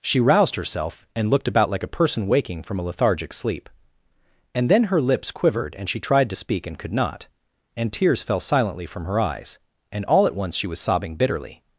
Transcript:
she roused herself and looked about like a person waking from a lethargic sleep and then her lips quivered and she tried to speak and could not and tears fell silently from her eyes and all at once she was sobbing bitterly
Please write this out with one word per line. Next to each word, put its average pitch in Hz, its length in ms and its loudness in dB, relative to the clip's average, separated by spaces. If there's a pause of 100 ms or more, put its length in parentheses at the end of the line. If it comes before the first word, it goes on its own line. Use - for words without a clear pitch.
she - 180 0
roused 151 360 4
herself 82 500 -4 (100)
and 110 140 0
looked 143 180 2
about 107 220 4
like 95 140 -2
a - 40 -8
person 123 400 -2
waking 101 360 0
from 98 160 -4
a 87 40 -4
lethargic 87 500 0
sleep - 360 -4 (840)
and 123 160 0
then 220 160 6
her 180 160 2
lips 127 300 0
quivered 101 460 0
and 98 120 -6
she - 100 -4
tried 135 300 2
to 95 60 -4
speak - 320 -2
and 80 120 -8
could - 160 -8
not 113 340 -4 (480)
and 117 160 -2
tears 165 300 2
fell 95 180 0
silently 98 460 0
from 85 200 -8
her 101 140 0
eyes 73 400 -4 (320)
and 104 140 -6
all 185 200 4
at - 80 0
once 92 220 -4
she - 120 -4
was 82 120 -2
sobbing 87 360 0
bitterly 80 460 -4 (160)